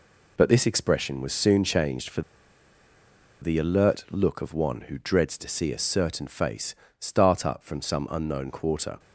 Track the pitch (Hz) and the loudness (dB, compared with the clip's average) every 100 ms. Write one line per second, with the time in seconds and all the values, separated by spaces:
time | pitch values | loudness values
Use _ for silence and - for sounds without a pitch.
0 | _ _ _ - 87 120 - - - 71 | _ _ _ 2 6 6 4 -2 0 0
1 | - 67 67 - 107 101 95 90 76 64 | 0 -6 -6 0 4 4 4 0 0 -4
2 | - - - _ _ _ _ _ _ _ | -6 -8 -8 _ _ _ _ _ _ _
3 | _ _ _ _ 80 78 80 95 101 - | _ _ _ _ -2 0 2 4 4 2
4 | - - 92 - 73 78 76 60 55 69 | -6 0 0 0 -6 -2 -2 -4 -10 -10
5 | - 92 78 - - - 80 58 - 98 | 0 2 2 -4 -10 -4 -4 -4 -2 0
6 | 85 - 71 - 76 53 - - _ _ | -2 -4 -12 -4 -4 -4 -12 -14 _ _
7 | - - 95 87 73 62 - 71 - 76 | -4 4 6 4 -2 -6 -8 -8 -4 -4
8 | 71 80 78 69 67 - 80 76 - - | -4 -4 -4 -4 -6 -6 -4 -4 -6 -10
9 | _ | _